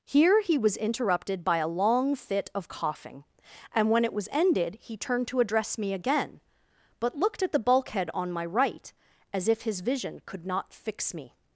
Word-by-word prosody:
Here 350 Hz, +10 st, +6 dB
he 345 Hz, -7 st, +2 dB
was 215 Hz, -6 st, +2 dB
interrupted 200 Hz, -5 st, -1 dB
by 170 Hz, -, +3 dB
a 155 Hz, -1 st, 0 dB
long 230 Hz, -, +2 dB
fit 200 Hz, -6 st, -3 dB
of 200 Hz, -4 st, -5 dB
coughing, 145 Hz, -2 st, -6 dB, 0.5 s
and 220 Hz, -1 st, +3 dB
when 230 Hz, +1 st, +5 dB
it 230 Hz, -, -3 dB
was 210 Hz, 0 st, -4 dB
ended 290 Hz, -, +2 dB
he 225 Hz, -, -10 dB
turned 245 Hz, +1 st, -1 dB
to 255 Hz, -, -2 dB
address 220 Hz, -1 st, +1 dB
me 200 Hz, -3 st, -2 dB
again, 255 Hz, +11 st, -1 dB, 0.6 s
but 240 Hz, +4 st, -2 dB
looked 415 Hz, +6 st, 0 dB
at 375 Hz, -, 0 dB
the 290 Hz, -, +3 dB
bulkhead 235 Hz, -7 st, +2 dB
on 180 Hz, -1 st, -3 dB
my 170 Hz, -1 st, -3 dB
right, 230 Hz, +11 st, 0 dB, 0.4 s
as 190 Hz, 0 st, -2 dB
if 225 Hz, 0 st, +3 dB
his 215 Hz, -5 st, -3 dB
vision 255 Hz, +6 st, -3 dB
could 185 Hz, -3 st, -11 dB
not 190 Hz, 0 st, -3 dB
fix 215 Hz, -3 st, -4 dB
me. 140 Hz, -8 st, -12 dB
220 Hz, 190 wpm, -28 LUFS, 185-255 Hz, 0.6 s, Here